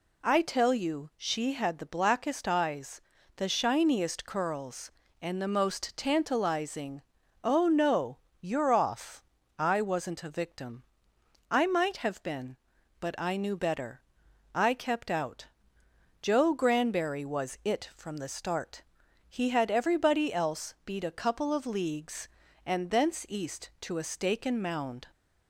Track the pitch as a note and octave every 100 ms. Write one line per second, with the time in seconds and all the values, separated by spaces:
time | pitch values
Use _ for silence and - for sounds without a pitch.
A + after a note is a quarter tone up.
0 | _ _ - D4+ E4 C4 A#3+ B3+ E3+ D3+
1 | D3+ _ - - B3 C4+ G3+ D#3+ D#3 E3
2 | F#3+ B3 D4+ - - F3 E3 C#3+ C3+ -
3 | _ _ _ - F#3+ - A#3+ C#4 E4 A#3
4 | E3+ - - G3+ E3+ D3 C3+ - - _
5 | _ _ E3+ F#3 G3 G3+ G3 - - -
6 | C4+ D4+ D#4 B3 F#3 D#3 D3+ D#3 C#3 C#3
7 | _ _ _ _ A3+ D4 F4 D4+ D4 G#3+
8 | B2 C3+ _ _ F3 C4 D4 A3+ B2+ A2
9 | - - _ _ _ - D#3 G3+ G#3 F3+
10 | F3+ E3+ D#3+ D3+ E3 - B2 A#2+ _ _
11 | _ _ _ _ _ A#3+ F4+ F4 F#4 F#4+
12 | A3 F#3+ F3 C#3+ B2+ B2+ _ _ _ _
13 | E3+ - F3 G3 G3+ F#3+ F3 D3+ A#2+ B2
14 | _ _ _ _ _ E3 G#3+ B3+ - A#3
15 | - E3 C3 - - _ _ _ _ _
16 | _ _ - A3+ D#4+ C#4+ B3 A#3+ A#3+ F#3
17 | D#3+ C#3+ C#3+ D3 C3 - G#3 G#3 - -
18 | E3 D3+ C3+ - F#3+ E3 A#2+ - _ _
19 | _ _ _ - B3 A#3+ A3 G#3+ D#4 E4+
20 | D4+ D4+ D4+ F3 D#3+ D#3 - - - G3
21 | F3 - A#3 A#3 D4 D4+ B3+ G3+ E3+ D3+
22 | D#3 - - - _ _ - F3+ F3+ A3
23 | D#4 - - G#3 D#3+ - - _ - E3+
24 | D#3+ - F#3 A3+ C4 A#3+ F#3 E3 C3+ B2
25 | - _ _ _